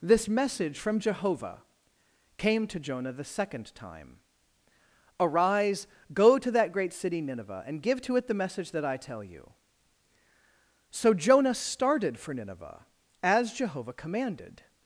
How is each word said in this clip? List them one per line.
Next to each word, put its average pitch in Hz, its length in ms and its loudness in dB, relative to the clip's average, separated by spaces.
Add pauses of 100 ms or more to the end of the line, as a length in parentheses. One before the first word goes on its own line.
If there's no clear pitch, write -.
This 214 260 4
message 208 520 -2
from 214 200 0
Jehovah 180 640 -2 (760)
came 220 300 0
to 185 120 -8
Jonah 131 340 -6
the 135 100 -10
second 147 520 -8
time, 80 460 -16 (1000)
"Arise, 190 640 2 (260)
go 220 280 8
to 254 100 -2
that 220 220 4
great 185 200 0
city, 170 300 -4
Nineveh, 110 460 -8
and 147 160 -8
give 254 180 2
to 254 140 -2
it 247 100 2
the 233 80 -2
message 190 380 -4
that 156 120 -2
I 135 140 -2
tell 117 260 -10
you." 87 300 -18 (1400)
So - 240 4
Jonah 254 400 4
started 240 640 -2
for - 160 -10
Nineveh, 98 540 -12 (340)
as 214 320 2
Jehovah 135 400 -6
commanded. 190 720 -6 (220)